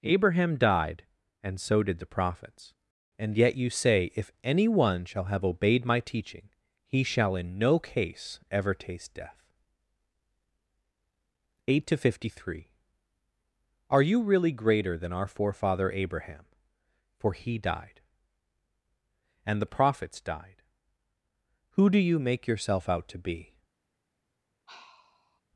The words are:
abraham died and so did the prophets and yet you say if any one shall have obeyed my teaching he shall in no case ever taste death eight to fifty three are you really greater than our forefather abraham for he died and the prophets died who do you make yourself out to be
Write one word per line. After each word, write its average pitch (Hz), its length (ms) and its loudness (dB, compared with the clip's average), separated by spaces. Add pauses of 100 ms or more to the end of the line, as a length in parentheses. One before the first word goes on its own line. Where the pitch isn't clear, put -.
abraham 175 540 2
died 85 480 2 (380)
and 92 180 -6
so 107 220 2
did 95 160 -2
the 90 80 -12
prophets - 680 -6 (460)
and 107 180 -2
yet 120 180 4
you 123 140 -2
say 101 460 2
if - 160 -6 (120)
any 165 240 2
one 113 380 2
shall 92 200 -6
have 98 200 -2
obeyed 104 400 2
my 120 140 0
teaching - 500 -8 (340)
he 135 200 -2
shall 104 320 0
in 90 240 -6
no 131 180 4
case - 640 -6 (100)
ever 98 240 0
taste - 400 -10
death - 380 -18 (2250)
eight 139 180 0
to 151 120 0
fifty - 360 -2
three 80 380 -12 (1200)
are 139 100 6
you 208 220 2
really 185 280 2
greater 107 460 2
than 87 160 -6
our 95 140 -2
forefather 98 640 -2
abraham 85 560 -8 (720)
for 101 140 0
he 117 260 -6
died - 420 -6 (1400)
and 107 160 -2
the 104 60 -2
prophets - 520 -2
died 85 440 -10 (1080)
who 196 200 4
do 202 80 4
you 170 180 2
make 123 300 -2
yourself 101 420 -2
out 87 200 -2
to 90 100 -14
be 85 400 -8 (2000)